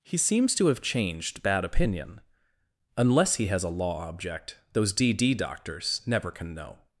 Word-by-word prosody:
'He 175 - -6
seems 240 +9 +4
to 195 -8 +4
have 135 -6 +2
changed 85 -9 -3
bad 95 -1 +2
opinion - - -3 0.8
unless 130 +10 +5
he 110 -3 -1
has 95 -1 -1
a 85 - -3
law 85 -1 -4
object 85 -1 -9 0.2
those 105 -2 +2
d 115 +4 +3
d 125 +4 +3
doctors 120 - -4
never - - -1
can 85 -1 -11
know. 80 -2 -14
105 Hz, 170 wpm, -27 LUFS, 85-130 Hz, 0.8 s, unless